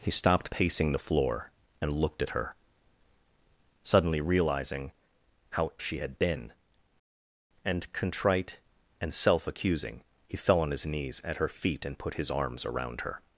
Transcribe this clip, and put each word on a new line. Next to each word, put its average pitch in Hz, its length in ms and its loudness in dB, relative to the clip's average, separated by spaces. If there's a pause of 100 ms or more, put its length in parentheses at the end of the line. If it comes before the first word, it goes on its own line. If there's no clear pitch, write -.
He 85 100 0
stopped - 400 4
pacing 82 440 2
the - 120 -2
floor 64 460 0 (300)
and 73 120 -2
looked 76 300 0
at - 80 -2
her, - 240 -4 (1300)
suddenly 82 380 4
realizing 71 680 0 (600)
how 80 260 -2
she - 220 -6
had 71 200 -8
been, 71 320 -2 (1120)
and 90 300 -2
contrite 92 680 0 (400)
and 82 140 -4
self - 340 4
accusing 76 540 -2 (260)
he - 100 -8
fell 92 220 4
on 78 120 0
his 69 140 -4
knees 76 380 -4
at 82 140 -6
her 78 120 0
feet - 360 -2
and 71 140 -6
put - 160 -6
his 71 160 -2
arms 65 340 -2
around 60 360 -4
her. - 200 -8 (160)